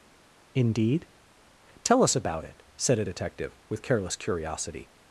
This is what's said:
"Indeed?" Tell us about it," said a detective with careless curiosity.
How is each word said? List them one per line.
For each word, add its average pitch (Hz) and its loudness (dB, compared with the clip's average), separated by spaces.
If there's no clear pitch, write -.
"Indeed?" 117 2
Tell 240 6
us - 4
about 82 -2
it," - -20
said 117 2
a 107 -2
detective 87 -6
with 107 -6
careless 101 -2
curiosity. 80 -6